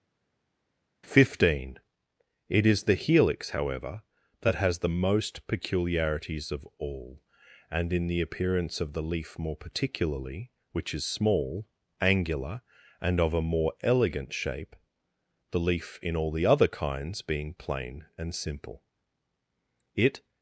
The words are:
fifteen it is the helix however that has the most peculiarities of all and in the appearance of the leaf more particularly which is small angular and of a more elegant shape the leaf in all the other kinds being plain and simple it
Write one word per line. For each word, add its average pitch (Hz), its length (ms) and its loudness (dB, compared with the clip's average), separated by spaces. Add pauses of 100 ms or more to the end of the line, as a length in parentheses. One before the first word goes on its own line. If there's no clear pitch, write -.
(1040)
fifteen 76 720 4 (720)
it 107 180 4
is 104 180 4
the 101 100 4
helix 143 560 4
however 69 520 -4 (380)
that - 160 2
has 90 220 0
the 87 100 0
most 92 580 0
peculiarities 80 1040 -2
of 73 160 -6 (100)
all 65 440 -8 (500)
and 85 220 0
in 87 160 0
the 87 120 0
appearance 90 600 -2
of 76 140 -4
the 80 80 -2
leaf 82 360 -4
more 80 160 -4
particularly 78 960 -4 (220)
which - 200 -4
is 76 140 -4
small 95 600 0 (340)
angular 87 640 0 (360)
and 90 220 2
of 82 140 4
a 82 80 2
more 80 300 0 (100)
elegant 92 500 0
shape 71 420 -8 (760)
the 90 80 -2
leaf 87 420 -2
in 82 160 -2
all 80 140 -2
the 80 160 0
other 139 220 6
kinds 71 520 -6
being 76 320 -6
plain 67 540 -8 (100)
and 82 160 -6
simple 73 480 -10 (1120)
it 123 280 2 (200)